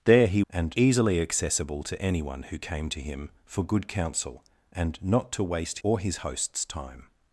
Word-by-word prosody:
There 115 Hz, +1 st, +10 dB
he 100 Hz, +1 st, +2 dB
and 85 Hz, -3 st, -3 dB
easily 120 Hz, -7 st, +5 dB
accessible 75 Hz, -2 st, 0 dB
to -, -, -6 dB
anyone 75 Hz, -9 st, -2 dB
who -, -, -9 dB
came 75 Hz, +1 st, -6 dB
to -, -, -4 dB
him 75 Hz, 0 st, -9 dB
for 100 Hz, -, -3 dB
good 100 Hz, +3 st, 0 dB
counsel 95 Hz, -6 st, -3 dB, 0.3 s
and 80 Hz, -2 st, -3 dB
not 115 Hz, +7 st, +2 dB
to 105 Hz, -, 0 dB
waste 85 Hz, -2 st, -3 dB
or 105 Hz, +2 st, +2 dB
his 95 Hz, -3 st, -2 dB
host's -, -, -2 dB
time. 65 Hz, -1 st, -11 dB
85 Hz, 180 wpm, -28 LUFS, 80-105 Hz, 0.3 s, There